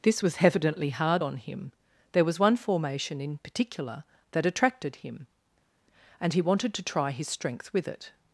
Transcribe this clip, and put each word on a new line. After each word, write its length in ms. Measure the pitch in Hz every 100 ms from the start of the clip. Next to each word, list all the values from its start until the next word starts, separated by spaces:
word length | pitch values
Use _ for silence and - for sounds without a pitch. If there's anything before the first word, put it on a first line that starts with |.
This 200 | 220 220
was 160 | 190 -
evidently 500 | 175 185 151 147 147
hard 340 | 123 160 175
on 160 | 147 135
him; 340 | - 135 135 _ _ _ _
there 140 | 180 165
was 140 | 165
one 180 | 202 240
formation 640 | - 180 151 135 - 143
in 160 | 143 147
particular 640 | - - 240 - 131 120 - _ _
that 140 | 165 165
attracted 520 | - 254 - 147 -
him, 300 | 131 - 135 _ _ _ _ _ _ _ - _
and 140 | 175
he 80 | 180
wanted 320 | 170 196 247
to 100 | -
try 280 | 185 165 139
his 180 | 135 147
strength 440 | - 139 123 -
with 140 | 196 -
it. 240 | - - _ _